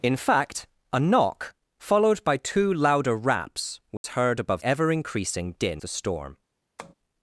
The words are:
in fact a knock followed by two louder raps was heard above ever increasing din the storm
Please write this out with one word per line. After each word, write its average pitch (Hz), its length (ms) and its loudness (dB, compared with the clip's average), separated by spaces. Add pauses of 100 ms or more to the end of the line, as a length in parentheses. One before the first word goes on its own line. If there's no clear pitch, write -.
in 127 160 0
fact - 480 0 (260)
a 131 80 0
knock 156 540 0 (260)
followed 208 440 2
by 143 140 2
two 196 360 0
louder 143 420 2
raps 110 680 -2 (100)
was - 240 -10
heard 123 240 2
above 95 240 -2
ever 143 260 2
increasing 95 680 -4
din 82 240 -2
the 85 80 -10
storm 73 480 -6 (880)